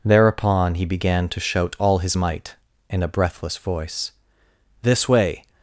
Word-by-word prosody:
Thereupon 105 -5 +4
he 90 +2 -2
began 90 0 -1
to - - -6
shout 90 -1 -1
all 100 -1 +3
his 95 +1 -1
might, 90 -4 -3 0.3
in 95 -2 -2
a 85 - -1
breathless 90 -1 -2
voice: 85 -3 -5 0.7
"This 125 +1 +3
way!... 120 -5 +3
90 Hz, 150 wpm, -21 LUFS, 90-100 Hz, 0.7 s, Thereupon